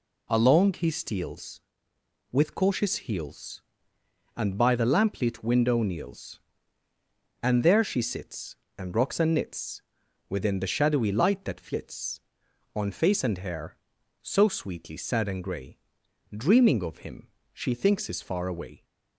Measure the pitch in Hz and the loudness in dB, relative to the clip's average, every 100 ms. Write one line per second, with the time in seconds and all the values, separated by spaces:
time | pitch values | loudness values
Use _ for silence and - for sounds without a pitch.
0 | _ _ _ 113 120 156 196 - 165 - | _ _ _ 4 6 6 4 2 -2 -2
1 | - 98 78 - - - _ _ _ _ | -4 -4 -4 -8 -14 -16 _ _ _ _
2 | _ _ _ 127 156 - 190 190 196 - | _ _ _ 0 0 2 0 2 -2 -4
3 | - 95 73 - - - _ _ _ _ | -4 -4 -4 -10 -16 -16 _ _ _ _
4 | _ _ _ - 104 98 120 120 117 170 | _ _ _ -4 -2 2 2 4 2 2
5 | 214 - 120 - 113 123 120 120 104 85 | 0 0 -4 -2 0 2 2 2 0 -4
6 | 64 - - - _ _ _ _ _ _ | -8 -12 -18 -20 _ _ _ _ _ _
7 | _ _ _ _ 123 123 156 214 214 123 | _ _ _ _ 0 4 4 4 2 -2
8 | 113 - - - - - _ - 92 101 | -4 -6 -10 -14 -16 -18 _ -10 -4 0
9 | 135 - 160 160 - - - - _ _ | 0 0 2 2 0 -8 -12 -14 _ _
10 | _ _ _ 98 101 95 92 - 151 147 | _ _ _ -2 0 0 -2 0 2 2
11 | 107 101 180 190 - - - 135 - - | 2 2 2 0 -4 -10 -6 -6 -6 -12
12 | - - _ _ _ _ _ 104 101 - | -10 -12 _ _ _ _ _ -4 -4 0
13 | 170 208 127 92 90 82 80 _ _ _ | 0 2 -2 -2 -4 -6 -8 _ _ _
14 | _ _ - - 208 - - 87 - - | _ _ -2 2 2 2 -6 -8 -8 -12
15 | - 120 101 95 90 80 67 - _ _ | -2 -2 0 -4 -4 -6 -8 -20 _ _
16 | _ _ _ 107 127 240 233 117 87 - | _ _ _ -4 4 6 6 4 -2 -6
17 | 78 58 - _ _ - - 120 196 202 | -12 -12 -16 _ _ -6 -4 2 2 2
18 | - 90 - 90 90 85 78 78 _ _ | -2 -10 -6 -4 -2 -4 -8 -12 _ _
19 | _ | _